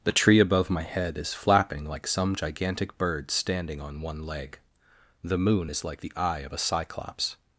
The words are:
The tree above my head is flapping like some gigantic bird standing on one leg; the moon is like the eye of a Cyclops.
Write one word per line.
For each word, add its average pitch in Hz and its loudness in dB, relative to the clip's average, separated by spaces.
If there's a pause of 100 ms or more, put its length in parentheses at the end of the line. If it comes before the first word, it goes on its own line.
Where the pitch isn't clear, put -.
The - 0
tree 107 8
above 92 4
my 90 0
head 87 -4
is 85 -8
flapping 98 2
like 73 -8
some 95 0
gigantic 92 -4
bird 80 -4
standing 85 -4
on 73 -10
one 78 -8
leg; 73 -10 (680)
the 90 0
moon 92 2
is - -6
like 80 -8
the - -10
eye 85 -2
of 69 -10
a - -6
Cyclops. - -4 (220)